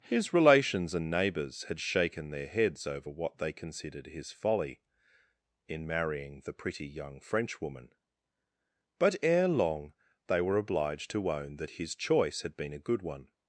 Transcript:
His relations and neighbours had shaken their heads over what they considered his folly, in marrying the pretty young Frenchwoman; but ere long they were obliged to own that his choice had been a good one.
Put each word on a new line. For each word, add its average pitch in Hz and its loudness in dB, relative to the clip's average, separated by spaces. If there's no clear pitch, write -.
His 233 0
relations 139 6
and 82 0
neighbours 82 0
had 80 -6
shaken 85 0
their 71 -6
heads 107 0
over 71 -6
what 78 -6
they 80 -2
considered 78 -10
his 76 -12
folly, 92 -2
in 80 -6
marrying 76 -4
the 73 -8
pretty 80 -8
young 71 -12
Frenchwoman; 76 -6
but 185 4
ere 170 4
long 80 2
they 87 2
were 95 2
obliged 76 -2
to 98 0
own 73 -4
that 78 -6
his - -8
choice 127 2
had 80 -8
been 73 -6
a 73 -10
good 113 -2
one. 69 -8